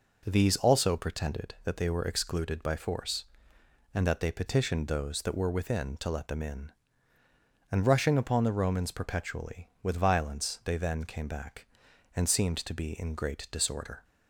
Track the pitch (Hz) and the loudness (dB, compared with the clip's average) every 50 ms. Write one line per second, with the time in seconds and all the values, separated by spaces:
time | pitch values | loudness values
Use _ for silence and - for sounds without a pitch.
0 | _ _ _ _ - 101 92 101 98 98 92 - - 117 139 - - 95 87 82 | _ _ _ _ -6 2 4 6 6 6 6 6 6 6 6 6 4 2 0 0
1 | - 82 - - - 76 - - - - - - - 85 - - 87 85 85 85 | -2 -6 -4 -2 -4 -4 -4 -4 -8 -10 -14 -8 -6 -6 -2 0 0 0 0 0
2 | 85 87 - - - - - 85 80 78 80 78 - 78 80 - - - 87 - | -2 -2 -2 -2 -2 0 -2 -2 -2 -2 -6 -4 -2 -4 -4 -2 -4 -6 -6 -4
3 | - - - - - - - - - - - - _ _ _ _ _ _ - 98 | -6 -6 -8 -8 -8 -14 -20 -20 -20 -20 -20 -20 _ _ _ _ _ _ -2 2
4 | 92 87 80 - - 82 - - 90 - - 135 131 - 85 80 78 76 78 73 | 2 2 2 2 0 -2 -2 -2 -6 2 2 2 2 2 0 -2 0 0 0 -2
5 | 71 71 73 - - - - 95 92 90 87 92 87 - 120 92 67 67 69 - | -2 -2 -6 -4 -4 -4 -2 0 -2 0 0 -2 -2 -2 -4 -4 -2 -6 -6 -4
6 | - 87 80 76 71 - 71 78 78 76 69 67 69 78 _ _ _ _ _ _ | -4 -2 -2 -4 -4 -4 -4 -4 -4 -4 -6 -8 -10 -12 _ _ _ _ _ _
7 | _ _ _ _ _ _ _ _ _ _ _ _ _ _ - 98 95 123 135 131 | _ _ _ _ _ _ _ _ _ _ _ _ _ _ 2 4 6 6 6 6
8 | - 156 147 135 123 - 123 120 117 113 104 101 95 92 95 90 90 - - - | 6 4 4 4 2 4 2 4 4 4 2 2 2 2 2 0 -2 -2 -4 -6
9 | 92 - - 87 - - - 82 82 82 - - 87 _ _ _ - 92 85 85 | -6 -2 -2 -4 -4 -4 -8 -8 -8 -8 -12 -14 -16 _ _ _ -4 -2 0 4
10 | 95 95 92 85 76 73 71 71 - - - - _ - 87 80 90 85 80 80 | 4 4 4 4 2 -2 -6 -6 -6 -6 -8 -6 _ -2 0 0 0 0 0 -2
11 | 80 - - 82 76 73 76 71 69 - _ - - _ _ _ _ - - _ | -4 -6 -6 -6 -4 -4 -6 -8 -8 -12 _ -18 -20 _ _ _ _ -20 -20 _
12 | _ _ _ 90 87 - - - 101 90 82 - - - 82 80 80 78 - - | _ _ _ 0 2 2 4 2 2 2 0 -2 -4 -6 -6 -4 -4 -6 -4 -6
13 | 90 82 78 - 76 73 69 - - - - 78 - - 71 73 71 - - - | -4 -6 -4 -4 -4 -4 -4 -6 -10 -10 -2 -2 -2 -2 -2 -6 -8 -10 -12 -14
14 | _ _ _ _ _ | _ _ _ _ _